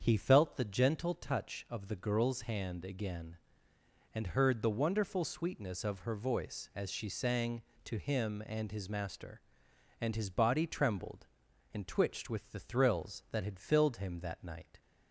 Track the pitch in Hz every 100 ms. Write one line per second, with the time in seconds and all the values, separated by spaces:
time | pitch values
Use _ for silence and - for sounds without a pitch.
0 | - 110 - 135 160 - 110 98 131 160
1 | 170 170 - 120 - - - 117 98 98
2 | 110 107 123 127 - 107 95 87 92 92
3 | 98 87 82 82 _ _ _ _ _ _
4 | _ 110 101 131 135 120 113 107 151 196
5 | 202 - 160 - 170 - 95 90 107 98
6 | 120 104 123 110 80 - - 101 98 -
7 | 104 - 123 123 117 117 - _ - 107
8 | - 139 110 104 107 110 107 107 95 104
9 | 101 - - - _ _ _ _ _ _
10 | 117 110 101 - 113 135 160 - 135 98
11 | - - - _ _ _ _ 104 98 -
12 | 180 - - 110 - 101 - 120 131 90
13 | - - _ 107 98 98 - 151 151 110
14 | 98 87 87 - 90 82 - - _ _
15 | _